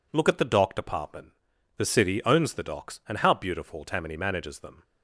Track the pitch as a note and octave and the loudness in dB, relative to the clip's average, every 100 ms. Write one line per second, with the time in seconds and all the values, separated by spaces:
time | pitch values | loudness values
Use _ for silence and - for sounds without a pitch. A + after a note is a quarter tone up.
0 | _ D3+ D#3+ F3+ C3+ G#2+ F#2+ - - E2+ | _ 2 2 2 2 4 4 -2 -6 -6
1 | D2 D#2 D2 _ _ _ _ - G#2 - | -6 -14 -18 _ _ _ _ -4 2 4
2 | F#2 F#2+ A2+ D#3+ D3 - - D2 - - | 4 2 4 4 2 -4 -8 -8 -10 -18
3 | - G#2 F#3+ D#3+ F#2 D#2+ - D#2+ D2 F#2 | -10 0 2 2 -2 -4 -8 -14 -6 -6
4 | D#2+ D#2+ F#2+ F2+ D2 D2+ - - _ _ | -6 -4 -2 -2 -6 -12 -16 -20 _ _